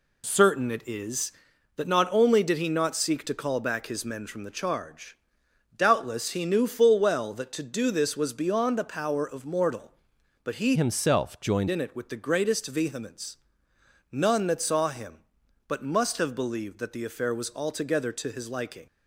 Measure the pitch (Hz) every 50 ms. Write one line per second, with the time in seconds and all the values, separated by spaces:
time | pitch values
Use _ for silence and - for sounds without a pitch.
0 | _ _ _ _ - - - - 202 196 156 135 127 120 113 113 - - 113 104
1 | 101 107 127 - - - _ _ _ _ _ _ _ _ _ - 160 175 185 180
2 | 180 180 185 214 233 240 233 214 190 160 175 151 170 165 160 160 160 160 - -
3 | - 156 156 139 - - 139 - - 143 131 123 117 127 117 113 - - 117 107
4 | - 117 113 107 107 101 - 107 101 101 - - - 185 160 117 - 78 78 -
5 | - - - _ _ _ _ _ _ _ _ _ _ _ _ - 180 208 226 -
6 | - 123 113 117 - - - 175 175 170 190 220 247 233 - - 233 233 220 202
7 | 202 208 170 131 113 107 107 113 127 - - - 147 120 120 220 247 254 202 160
8 | 147 143 - 143 151 139 120 127 156 175 196 220 233 254 247 220 202 - - 165
9 | 151 151 147 143 147 - 135 135 127 147 170 180 180 165 120 104 - - _ _
10 | _ _ _ _ _ _ _ _ _ 123 117 - 208 254 269 196 151 123 - -
11 | - 160 135 98 64 - - _ - 110 101 101 101 127 185 170 135 110 - 120
12 | 117 - 123 113 104 139 165 180 202 214 220 214 - 147 127 156 160 156 131 123
13 | 113 110 85 - - - - _ _ _ _ _ _ _ _ _ _ _ _ _
14 | _ _ - 131 170 214 233 226 196 175 165 - - - 160 156 160 156 135 120
15 | 110 90 80 - _ _ _ _ _ _ _ _ _ _ 147 - - 135 160 214
16 | 233 - - - 175 143 123 123 127 120 117 113 107 101 92 - 120 - - 120
17 | 117 110 - - 123 120 117 117 120 - - 139 147 156 151 - 151 135 160 151
18 | 127 120 - - - 131 120 127 117 113 127 127 120 117 - - 82 _ _ _
19 | _